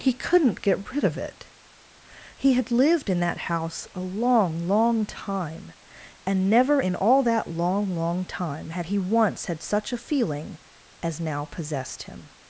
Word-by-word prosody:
He 260 - +3
couldn't 280 - +2
get 195 0 0
rid 290 +3 -2
of - - +1
it - - -8 0.9
He 270 -1 +4
had 250 -1 0
lived 280 +2 +4
in 180 -2 +1
that 175 -1 0
house 165 -1 -4
a 185 - -8
long, 185 -3 +1
long 220 +2 +3
time 170 - -6 0.5
and 190 0 +1
never 255 +6 +5
in 185 -9 +1
all 245 +9 +4
that 230 -5 +1
long, 180 +3 -1
long 170 +2 -1
time 160 -4 -6
had 170 0 -5
he 205 +1 -1
once 215 +3 +1
had 170 -3 -5
such 210 +6 -2
a - - -1
feeling 210 - -3 0.4
as 165 -2 -3
now 150 -3 -3
possessed 150 -5 -6
him. - - -15
190 Hz, 170 wpm, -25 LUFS, 170-235 Hz, 0.9 s, never